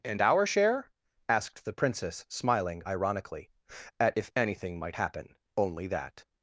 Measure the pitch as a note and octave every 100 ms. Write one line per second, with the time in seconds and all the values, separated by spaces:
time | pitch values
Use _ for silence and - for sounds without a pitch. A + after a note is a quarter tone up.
0 | A#2 G#2 G#2 E3+ G3+ G3+ G#3 C4 - _
1 | _ _ - A2+ - - - - C#3 A#2
2 | E2+ - - - B2+ A#2 F2+ E2+ F2 F#2+
3 | F#2+ G2+ - D#2 - _ _ - - _
4 | A#2 - - - A2+ G2 F#2 F2 E2 G2
5 | F#2+ D#2 - _ _ - G2 E2 F#2 F2+
6 | C2+ - _ _